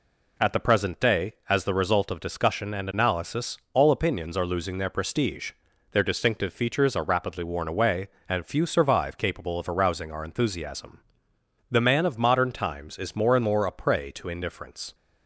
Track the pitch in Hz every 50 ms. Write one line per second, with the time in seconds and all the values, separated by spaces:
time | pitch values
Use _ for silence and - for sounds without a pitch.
0 | _ _ _ _ _ _ _ _ 110 104 - - - - 113 104 98 92 85 _
1 | - 123 104 85 87 110 _ _ _ - 101 98 - 104 92 95 92 87 107 104
2 | 98 - 95 82 - 85 - - - 107 - - 104 104 104 101 95 95 90 101
3 | 117 120 92 85 85 - - 117 127 - - - _ _ _ 127 143 151 139 -
4 | 156 170 135 90 80 82 85 95 90 90 90 87 82 95 92 95 95 95 - 98
5 | 95 - - 156 139 98 - - - - - _ _ _ _ _ _ _ - 104
6 | 98 95 90 - - 117 110 _ 101 90 - - 123 117 - - 139 135 - 92
7 | 80 90 90 87 - 95 - - 87 85 87 87 82 80 82 98 117 110 90 90
8 | 98 - _ _ _ - 95 90 85 - - 143 170 156 - 175 156 139 123 90
9 | 73 69 - - - 98 87 - 85 87 85 85 85 - 85 90 95 92 85 80
10 | 85 78 78 78 78 82 - - 123 110 92 85 76 73 71 - - - - -
11 | _ _ _ _ _ _ _ _ _ _ _ _ _ _ 120 120 120 123 135 151
12 | 175 175 123 110 117 120 127 127 127 127 - - 110 85 73 71 71 76 - -
13 | 98 - - 107 107 117 127 127 117 107 104 104 101 92 - - - 147 117 78
14 | 71 69 - - - 90 87 87 87 85 - - - 76 - - - - - _
15 | _ _ _ _ _